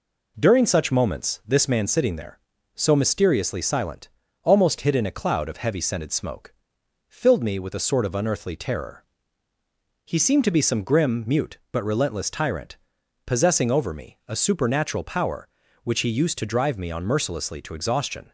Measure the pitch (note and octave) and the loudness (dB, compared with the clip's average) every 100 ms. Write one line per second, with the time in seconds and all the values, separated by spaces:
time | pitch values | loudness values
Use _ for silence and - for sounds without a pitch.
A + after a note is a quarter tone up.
0 | _ _ _ - D3 B3+ A#3+ E3 - B2+ | _ _ _ 2 4 6 6 2 2 2
1 | A#2 D2+ - - G#2 C#3 - A#2+ G2+ - | 2 0 -6 -8 0 0 2 0 0 0
2 | B2 D#2+ E2+ - _ _ _ - - C#3+ | -2 -4 -10 -18 _ _ _ -4 2 4
3 | C3 - G3 B2 F2+ G2 - C#3 F2+ C2 | 2 2 4 4 0 -4 -2 -2 -4 -8
4 | - _ _ _ D#3+ G3+ F3 - C#3+ C3+ | -18 _ _ _ 4 6 4 2 0 2
5 | G2+ - F#3 G#2+ D2+ D2+ A#2 G2 - F#2 | -2 -4 -2 -2 -4 -4 -4 -4 -4 -4
6 | D#2 - E2+ A1 - _ _ _ _ _ | -6 -6 -6 -10 -16 _ _ _ _ _
7 | _ - B3 A3+ A2+ G2 F#2 G2+ - C3 | _ 2 4 4 2 -2 -4 -4 0 0
8 | G2+ G2 A2 G#2 F#2 E2 - G#2 A#1 - | 0 -2 -2 -4 -6 -8 -4 -4 -6 -14
9 | _ _ _ _ _ _ _ _ _ _ | _ _ _ _ _ _ _ _ _ _
10 | _ E3 - C#4+ A3+ E3+ - A2+ F#2+ D#3 | _ 0 2 4 4 2 2 -2 2 2
11 | D3 A#2 A2 D3 C3 - _ B2 G#2 G#2+ | 2 0 0 -2 -2 -12 _ -4 -2 0
12 | C#3 G#2+ - - D3+ E2+ A#1+ - _ _ | 0 -2 -6 -2 -2 -4 -8 -20 _ _
13 | _ _ - B2 E3+ - A#2+ C#3 A2+ D2+ | _ _ -4 2 2 2 2 2 0 -8
14 | C2 _ - A2 - F#3 B2 C3+ D#3 G2+ | -12 _ -10 -4 -2 0 0 0 -2 -6
15 | - F3+ C3 C#2+ - _ _ _ A#2+ A#2 | -4 -4 -2 -4 -12 _ _ _ -4 -2
16 | A#2+ A2+ E3+ - G#2+ A#2 C#3+ G#2+ F2 E2 | 0 0 -2 -2 -2 0 0 -2 -6 -4
17 | F#2 C#3+ - E2 - D2+ - D#2+ A2+ C3 | -2 -2 -2 -6 -8 -10 -10 -8 -2 -2
18 | C3 - - | -4 -10 -14